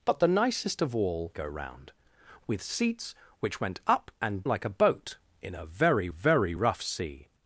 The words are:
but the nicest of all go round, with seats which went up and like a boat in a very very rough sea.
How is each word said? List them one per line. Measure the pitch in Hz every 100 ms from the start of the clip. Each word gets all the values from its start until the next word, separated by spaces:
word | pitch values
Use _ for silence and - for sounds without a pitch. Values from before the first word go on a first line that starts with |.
but | - 143
the | 175
nicest | 190 247 - 202 -
of | 151
all | 117 95 82 85
go | -
round, | 76 73 69 64 69 _ _ _ - - -
with | 104
seats | - - 233 233 - - - _
which | 107 -
went | 98 90 -
up | - - _
and | 110 101 127
like | 113
a | 110
boat | 98 208 - - - _ _
in | -
a | 82
very | 80 90 170 120 90
very | 80 143 156 92
rough | 85 117 -
sea. | - - 82 69 - _